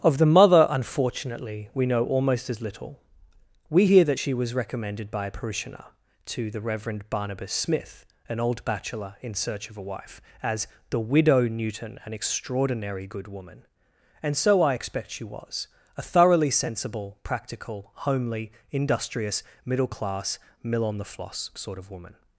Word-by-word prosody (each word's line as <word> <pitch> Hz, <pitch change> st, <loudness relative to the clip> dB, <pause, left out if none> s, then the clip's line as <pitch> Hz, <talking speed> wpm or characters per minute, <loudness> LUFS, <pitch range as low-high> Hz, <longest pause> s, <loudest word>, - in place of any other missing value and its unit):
Of 160 Hz, -6 st, +5 dB
the 160 Hz, -, +7 dB
mother, 175 Hz, 0 st, +10 dB
unfortunately, 120 Hz, -4 st, -3 dB
we 130 Hz, -1 st, +2 dB
know 120 Hz, -1 st, +2 dB
almost 130 Hz, -1 st, +1 dB
as 120 Hz, -3 st, -4 dB
little. 110 Hz, -3 st, -9 dB, 0.7 s
We 180 Hz, +6 st, +7 dB
hear 190 Hz, -3 st, +9 dB
that 145 Hz, -3 st, 0 dB
she 135 Hz, -, -1 dB
was 125 Hz, -1 st, -2 dB
recommended 110 Hz, -3 st, -4 dB
by 100 Hz, -2 st, -3 dB
a -, -, -5 dB
parishioner 105 Hz, 0 st, -7 dB, 0.4 s
to 115 Hz, -3 st, -4 dB
the 110 Hz, -, -6 dB
Reverend 110 Hz, -1 st, -5 dB
Barnabas 105 Hz, -3 st, -4 dB
Smith, -, -, -2 dB, 0.2 s
an 115 Hz, -, -4 dB
old 120 Hz, 0 st, -1 dB
bachelor 105 Hz, -2 st, -5 dB
in 120 Hz, -3 st, -7 dB
search 105 Hz, +2 st, -4 dB
of 105 Hz, -, -16 dB
a 100 Hz, 0 st, -9 dB
wife, 95 Hz, -, -10 dB, 0.2 s
as 110 Hz, -1 st, -2 dB, 0.2 s
"the 120 Hz, -, 0 dB
widow 130 Hz, +1 st, +5 dB
Newton 115 Hz, +2 st, -6 dB
an 110 Hz, -, -11 dB
extraordinary 110 Hz, -4 st, -2 dB
good 100 Hz, -1 st, -10 dB
woman:" 95 Hz, -4 st, -14 dB, 0.6 s
and 145 Hz, -1 st, -1 dB
so 190 Hz, +6 st, +5 dB
I 145 Hz, -5 st, +5 dB
expect 125 Hz, -, -6 dB
she -, -, -7 dB
was, -, -, -7 dB, 0.3 s
a -, -, -6 dB
thoroughly 175 Hz, -4 st, +6 dB
sensible, 105 Hz, -3 st, -2 dB
practical, 100 Hz, -2 st, -7 dB
homely, 115 Hz, -6 st, -2 dB, 0.2 s
industrious, 125 Hz, -7 st, -1 dB, 0.2 s
middle 130 Hz, +1 st, +1 dB
class, 100 Hz, -4 st, -4 dB, 0.2 s
Mill 115 Hz, -1 st, -1 dB
on 105 Hz, -1 st, -3 dB
the 100 Hz, -, -6 dB
Floss -, -, -8 dB
sort 95 Hz, -1 st, -8 dB
of 95 Hz, +2 st, -15 dB
woman. 90 Hz, -2 st, -15 dB
115 Hz, 160 wpm, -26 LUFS, 105-130 Hz, 0.7 s, mother